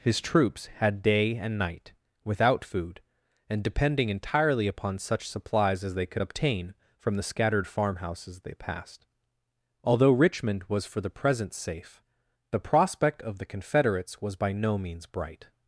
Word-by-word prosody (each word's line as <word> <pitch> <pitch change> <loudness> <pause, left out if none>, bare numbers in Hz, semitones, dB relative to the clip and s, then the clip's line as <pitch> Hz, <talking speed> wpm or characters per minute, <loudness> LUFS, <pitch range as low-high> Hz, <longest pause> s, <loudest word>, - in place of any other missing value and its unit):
His 115 -3 +2
troops - - +2
had 105 -2 -1
day 105 +1 +4
and 110 -2 -4
night, 85 -4 -4 0.3
without 105 -1 +3
food, 85 -1 -6 0.5
and 105 -1 -3
depending 135 +3 +1
entirely 130 +4 +2
upon 100 0 -3
such 110 +3 -3
supplies 100 -2 0
as 95 -2 -5
they 90 -1 -2
could 100 - -3
obtain 95 - -2 0.2
from 115 -3 -2
the 100 - -2
scattered 110 -5 +1
farmhouses 90 -3 -4
they - - -12
passed. - - -10 0.8
Although 130 +3 +7
Richmond 125 - +3
was 100 -3 -1
for 105 - -5
the 100 -2 -5
present 115 -2 0
safe, 90 +1 -9 0.5
the 115 - -1
prospect 150 - +3
of 110 -4 -8
the - - -8
Confederates 100 -2 0
was 100 -2 -5
by 100 0 0
no 105 0 0
means 85 -3 -9
bright. - - -9
105 Hz, 155 wpm, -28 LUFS, 95-115 Hz, 0.8 s, Although